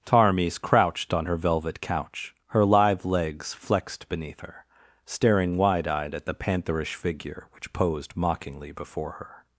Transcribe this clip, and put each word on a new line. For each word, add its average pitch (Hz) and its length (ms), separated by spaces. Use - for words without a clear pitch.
Taramis 95 540
crouched - 540
on 82 120
her 85 120
velvet 82 440
couch, - 520
her 107 180
lithe 101 400
legs 85 480
flexed - 560
beneath 80 320
her, - 260
staring 92 520
wide 92 300
eyed 73 260
at 78 120
the 78 80
pantherish 82 640
figure 76 560
which - 220
posed 80 420
mockingly 73 560
before 76 400
her. - 340